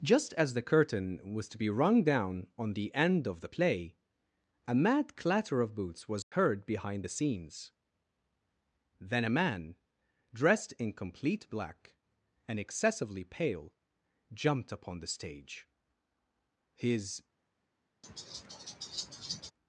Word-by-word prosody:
Just 250 - +5
as 155 -6 +2
the 120 -1 -1
curtain 105 - +2
was 110 -1 -4
to 110 - -14
be 110 -2 +1
rung 160 - +6
down 100 - +1
on 110 -3 -3
the 105 +1 -4
end 165 - +4
of 90 -4 -5
the - - -10
play, 90 - 0 0.7
a 120 - -2
mad 240 - +4
clatter 180 - +2
of 110 -2 -1
boots 90 -5 -7
was 105 - -6
heard 105 - +3
behind 100 -2 -4
the 90 - -7
scenes. 110 - -3 1.3
Then 120 +6 0
a 110 - +1
man, 95 - +1 0.6
dressed 165 - +4
in 115 -6 -4
complete 120 - -3
black, 105 -6 -9 0.5
and 110 -2 -4
excessively 105 - -1
pale, 90 0 -4 0.6
jumped 130 +2 0
upon 90 -4 -10
the 85 - -13
stage. 70 -2 -8 1.1
His 105 -5 -2
110 Hz, 120 wpm, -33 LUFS, 95-150 Hz, 1.3 s, rung